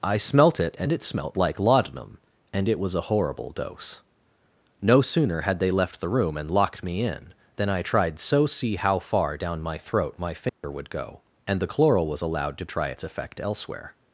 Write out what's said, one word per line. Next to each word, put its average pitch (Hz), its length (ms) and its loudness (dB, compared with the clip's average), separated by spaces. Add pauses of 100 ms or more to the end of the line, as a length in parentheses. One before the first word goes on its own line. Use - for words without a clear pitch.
I 101 140 0
smelt 147 420 6
it 85 200 0
and 143 120 0
it 160 120 -2
smelt 76 340 -6
like 90 240 0
laudanum, 101 600 2 (340)
and 98 160 0
it 90 100 2
was 92 160 -2
a 80 140 -2
horrible 73 420 -2
dose. - 500 -10 (800)
No 123 200 8
sooner 95 400 0
had 95 180 0
they 95 120 2
left 92 280 0
the 87 80 -4
room 90 300 0
and 76 120 -6
locked 98 320 0
me 90 200 -4
in 87 320 -6 (240)
than 101 100 0
I 95 140 0
tried 85 360 2
so 143 280 2
see 110 320 -2
how 98 220 2
far 78 360 0
down 85 260 -4
my 80 160 -4
throat - 400 -2
my 87 160 -6
finger - 380 -6
would 71 180 -10
go, - 300 -8 (260)
and 98 140 -2
the 90 80 0
chloral 117 400 4
was 76 140 -4
allowed 73 380 -4
to - 60 -6
try 76 220 -4
its 64 160 -8
effect - 380 -10
elsewhere. - 540 -8 (180)